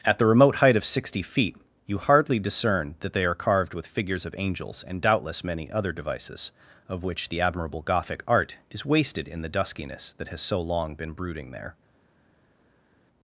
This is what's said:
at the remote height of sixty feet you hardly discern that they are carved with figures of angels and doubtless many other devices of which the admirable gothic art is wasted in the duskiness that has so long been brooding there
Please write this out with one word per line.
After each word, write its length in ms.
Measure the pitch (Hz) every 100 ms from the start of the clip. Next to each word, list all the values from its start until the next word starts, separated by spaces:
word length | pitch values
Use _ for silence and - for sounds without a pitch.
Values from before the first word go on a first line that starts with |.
at 140 | - 104
the 80 |
remote 300 | 110 117 139
height 200 | - 135
of 100 | 107
sixty 360 | - 135 - 101
feet 340 | - - 95 - _ _
you 140 | - 101
hardly 400 | - 143 147 120
discern 560 | 101 - 117 92 73 78
that 120 | 98
they 100 | 101
are 120 | 90
carved 400 | 87 - 98 87
with 100 | 85
figures 400 | - - 95 92
of 80 | - -
angels 480 | 95 90 57 - -
and 140 | 92
doubtless 420 | 107 110 78 -
many 260 | 87 82 78
other 220 | 110 95
devices 640 | 80 73 64 - - - _ - - -
of 160 | 92
which 240 | 90 87 -
the 140 | 82
admirable 400 | 90 85 82 80
gothic 420 | 78 90 - 87
art 300 | - 117 82 - _
is 140 | 104
wasted 420 | 139 156 139 - 73
in 140 | 82
the 80 | 80
duskiness 640 | 98 92 - 71 65 -
that 160 | - 85
has 100 | -
so 220 | - 98
long 340 | 85 85 80
been 160 | 78 80
brooding 400 | 80 90 78 67
there 240 | 60 50 - _ _ _ _ _ _ _ _ _ _ _ _ _ _